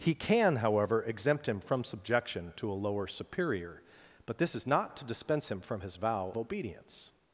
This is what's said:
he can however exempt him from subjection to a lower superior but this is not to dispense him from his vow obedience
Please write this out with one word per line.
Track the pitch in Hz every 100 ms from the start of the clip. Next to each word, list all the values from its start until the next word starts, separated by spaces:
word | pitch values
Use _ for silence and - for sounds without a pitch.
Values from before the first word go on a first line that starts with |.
he | 170
can | 156 - 226 208
however | 131 110 107 101 113
exempt | 113 110 139 147 139
him | 104
from | - 131
subjection | 117 110 95 117 - 95 85
to | - 110
a | 98
lower | 101 101
superior | 95 - - - 170 98 85 - - - - -
but | - 113
this | 165
is | 123
not | 127 151 208 -
to |
dispense | 123 113 - 151 -
him | 98
from | - 107
his | 95 90
vow | 110 107 92
obedience | 110 117 208 117 - - - - _ _